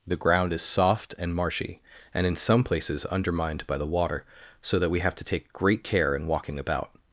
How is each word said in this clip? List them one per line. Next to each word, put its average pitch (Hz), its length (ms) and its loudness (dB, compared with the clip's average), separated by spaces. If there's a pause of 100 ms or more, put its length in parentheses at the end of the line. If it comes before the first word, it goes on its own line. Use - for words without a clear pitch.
The 90 80 0
ground 87 380 4
is 80 80 -2
soft - 560 2
and 87 160 -4
marshy, - 460 -4 (340)
and 90 140 0
in 85 80 0
some 113 280 4
places 78 420 -2
undermined 85 640 -2
by 76 100 -2
the 73 80 -4
water, 80 400 -2 (360)
so - 180 0
that 85 120 2
we 87 80 0
have 87 160 -2
to - 80 -10
take - 300 -6
great 98 320 0
care 76 320 2
in 76 120 -4
walking 76 320 -4
about. 69 300 -4 (240)